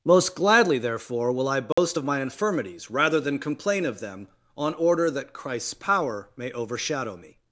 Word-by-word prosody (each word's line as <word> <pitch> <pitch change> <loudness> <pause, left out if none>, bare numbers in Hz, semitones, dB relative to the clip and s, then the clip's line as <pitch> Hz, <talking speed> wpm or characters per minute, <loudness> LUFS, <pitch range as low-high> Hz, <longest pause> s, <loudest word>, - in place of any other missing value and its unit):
Most 185 +2 +6
gladly 210 - +6
therefore 120 +1 -2
will 130 +1 -1
I 135 0 +1
boast 165 +4 +1
of 160 - -2
my 140 -1 0
infirmities 170 +5 -3
rather 160 0 +3
than 145 -1 -3
complain 190 +6 -1
of - - -4
them 100 -2 -12 0.3
on 150 +2 -2
order 170 0 +3
that 140 -2 -7
Christ's 120 -1 -6
power 145 - -1
may 125 +1 -8
overshadow 120 -1 -4
me. 85 - -24
145 Hz, 175 wpm, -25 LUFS, 120-170 Hz, 0.3 s, Most